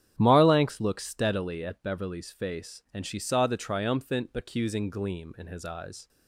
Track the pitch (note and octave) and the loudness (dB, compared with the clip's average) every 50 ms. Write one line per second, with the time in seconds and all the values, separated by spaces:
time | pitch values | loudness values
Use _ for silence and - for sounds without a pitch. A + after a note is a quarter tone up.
0 | _ _ _ - G#2+ A#2 C3 D3 D#3+ D#3+ D#3 D3+ D3 C3 - - A2 G#2 F#2+ - | _ _ _ 4 6 8 10 10 10 8 8 6 4 2 0 -2 -2 -2 -2 -4
1 | - - - - A#2 G#2+ G2 G2 F#2 F2+ E2+ E2 E2 F2+ F2+ _ - G2+ F#2+ F2+ | -10 -12 -4 0 0 0 0 0 -2 -4 -6 -6 -6 -8 -8 _ -6 -6 -4 -4
2 | G2 F#2 F2+ F2 F2 - - _ G2+ F2+ F2 E2 - - - - _ _ - G2+ | -4 -6 -6 -8 -10 -14 -10 _ -6 -4 -4 -6 -8 -12 -18 -20 _ _ -10 -8
3 | F#2 - - G2 - - C3 B2+ B2+ B2 A#2+ G#2+ - - G#2 G2 G#2 A2+ B2+ C3+ | -8 -6 -8 -8 -4 0 2 2 2 2 0 -4 -4 -4 -2 -2 0 0 -2 -2
4 | - _ C3 B2 - - - A#2+ - - - A#2+ A#2 A2 G#2+ G#2+ G#2 G2 F2+ G2+ | -2 _ -4 -4 -4 -6 -8 -10 -10 -4 -2 -2 -2 0 0 -2 -4 -2 -4 -4
5 | G2+ G2 F#2 E2+ D#2+ D#2+ - - F2+ E2+ F2 E2+ E2 E2+ E2 E2 - - - - | -4 -4 -4 -6 -10 -14 -14 -14 -12 -12 -10 -10 -8 -8 -8 -8 -10 -12 -14 -16
6 | - _ _ _ _ | -20 _ _ _ _